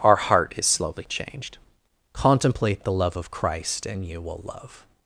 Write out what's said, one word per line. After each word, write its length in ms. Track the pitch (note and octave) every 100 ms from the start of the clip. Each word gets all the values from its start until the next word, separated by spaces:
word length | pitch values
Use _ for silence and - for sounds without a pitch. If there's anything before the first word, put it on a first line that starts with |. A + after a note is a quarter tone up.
Our 120 | A2
heart 400 | G2+ - F#2+ D#2+ -
is 80 |
slowly 380 | - - E2 D#2+
changed. 560 | - - - C#3+ - - _ _ _ _ _
Contemplate 760 | - C3+ C3+ C#3 - A2 G2
the 60 | -
love 240 | F#2+ F2
of 140 | F2 E2+
Christ, 560 | - F2+ E2 - -
and 180 | - G2
you 160 | F2+ E2+
will 220 | E2+ D#2+
love. 400 | F#2 - - - _ _